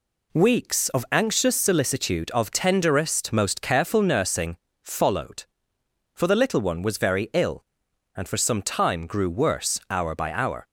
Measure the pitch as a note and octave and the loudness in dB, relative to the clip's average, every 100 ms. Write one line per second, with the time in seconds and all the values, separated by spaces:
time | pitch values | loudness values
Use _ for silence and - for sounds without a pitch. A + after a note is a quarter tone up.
0 | _ _ _ D#3 G#3+ A#3 - - - C3 | _ _ _ 4 4 4 0 -4 0 -2
1 | - D3+ A3 - B3+ - - E3+ C3 C3 | 0 0 0 2 0 2 2 2 2 -2
2 | - F2 D#2+ A#2 G#2+ - F#3 F#3+ E3+ C#3 | -2 -2 0 -2 0 0 0 2 2 2
3 | D#3+ - - A2 G2+ - - C3 E3 A3 | 0 -4 -2 0 0 -2 0 0 2 2
4 | G3 B2 F#2 - E2+ E2+ _ _ - - | 4 2 0 -2 -4 -6 _ _ -14 0
5 | D3 F2+ B1+ - - _ _ _ _ _ | 0 0 -6 -16 -20 _ _ _ _ _
6 | _ - F3 G#3 C4 D#3+ F#2+ E2 G2+ - | _ -4 2 2 2 2 0 -2 -2 0
7 | G#2 F#2 A2 F3 B2+ C2+ _ _ _ _ | 0 0 0 -2 -2 -4 _ _ _ _
8 | _ - F#2 A2+ - A2 - - F3+ F2 | _ -10 -6 -2 0 -2 -2 0 0 0
9 | E2 G#2 F#2 F2+ D3+ D#2 - - _ F#2+ | -4 -2 -2 0 0 0 -4 -6 _ -4
10 | E2 D#2 D#2 E2+ B2 B1 - | -2 -4 -4 -2 -4 -6 -10